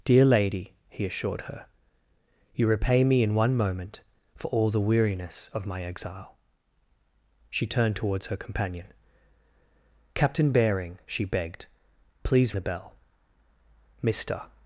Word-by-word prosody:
"Dear 130 0 +8
lady," 100 -7 +3 0.2
he - - -5
assured - - -4
her, - - -13 0.9
"you 120 - +2
repay 125 +4 +4
me 130 -1 +5
in 105 -2 +1
one 110 +4 +3
moment 95 -4 -3 0.3
for - - -7
all 110 -2 +2
the 110 -1 +1
weariness 100 -5 0
of 105 -2 -5
my 90 -2 -6
exile." 90 0 -7 1.1
She 115 - -1
turned 115 -1 +1
towards 95 -1 -3
her 95 - -4
companion. 100 -4 -6 1.2
"Captain 145 +1 +3
Baring," 95 -8 +1
she 105 - -2
begged, 90 -3 -5 0.6
"please 125 -4 +3
the 100 - -3
bell. - - -7 1.1
Mister. - - +1
110 Hz, 125 wpm, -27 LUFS, 95-120 Hz, 1.2 s, Dear